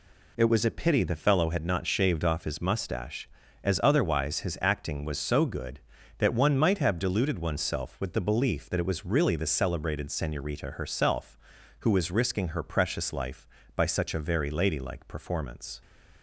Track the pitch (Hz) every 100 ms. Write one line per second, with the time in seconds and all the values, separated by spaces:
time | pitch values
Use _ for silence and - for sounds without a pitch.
0 | - - - - 113 113 113 - 165 143
1 | 85 90 - 95 80 82 82 90 - -
2 | 95 82 87 80 - 73 90 110 - 62
3 | 62 - - - - - - 92 131 147
4 | 87 71 69 - 90 - 95 101 - 73
5 | 73 71 - 123 156 - 64 67 - -
6 | - - 101 87 143 135 160 196 123 85
7 | 92 95 139 104 82 76 - 67 64 -
8 | 92 113 90 107 131 73 - 87 87 85
9 | 90 120 170 80 76 - 95 85 78 73
10 | 71 - 80 73 71 73 71 - 76 -
11 | 143 64 - - - - - - 113 98
12 | 85 95 123 - 90 78 73 - 92 -
13 | - 73 65 - - - - - 82 -
14 | 90 80 76 82 73 76 95 76 65 60
15 | - - - 85 65 58 - - - -
16 | - -